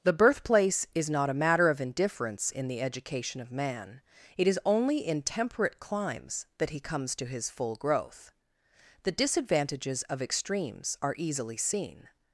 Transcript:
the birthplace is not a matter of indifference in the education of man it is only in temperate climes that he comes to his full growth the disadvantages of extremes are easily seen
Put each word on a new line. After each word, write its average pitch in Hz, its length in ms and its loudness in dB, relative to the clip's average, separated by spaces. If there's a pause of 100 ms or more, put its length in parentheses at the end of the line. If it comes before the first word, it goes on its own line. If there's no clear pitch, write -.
the 180 100 4
birthplace 208 800 4
is 151 160 0
not 143 180 2
a 135 60 -2
matter 165 340 6
of 143 100 2
indifference 127 720 -2
in 135 180 -6
the 123 140 -4
education 127 580 -6
of 123 120 -12
man 123 500 -6 (340)
it 185 120 4
is 190 180 2
only 247 400 2
in 156 160 0
temperate - 580 -2
climes - 680 -6 (100)
that 156 140 0
he 156 80 -8
comes 139 380 -4
to 123 100 -6
his 123 240 -6
full 113 240 -4
growth - 560 -2 (720)
the 190 80 0
disadvantages 147 920 0
of 139 160 -4
extremes - 840 -4
are 139 160 0
easily 139 400 -4
seen 156 500 -4 (260)